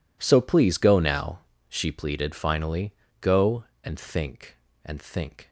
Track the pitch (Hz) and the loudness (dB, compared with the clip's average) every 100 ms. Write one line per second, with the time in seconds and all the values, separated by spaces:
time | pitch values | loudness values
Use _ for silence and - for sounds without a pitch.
0 | _ _ - 131 - 175 107 82 104 98 | _ _ 4 4 4 2 2 4 4 6
1 | 78 71 78 85 _ _ _ - 82 - | 4 -2 -6 -12 _ _ _ -6 -6 -6
2 | 76 73 76 - 80 78 78 82 104 _ | -8 -4 -6 -4 -4 -2 -4 -6 -6 _
3 | _ _ 95 95 101 117 - _ - 78 | _ _ 2 4 2 -2 -10 _ -12 -10
4 | - 87 73 - - _ _ _ - 73 | -6 -6 -6 -10 -20 _ _ _ -14 -14
5 | - 98 71 - - | -8 -8 -8 -14 -20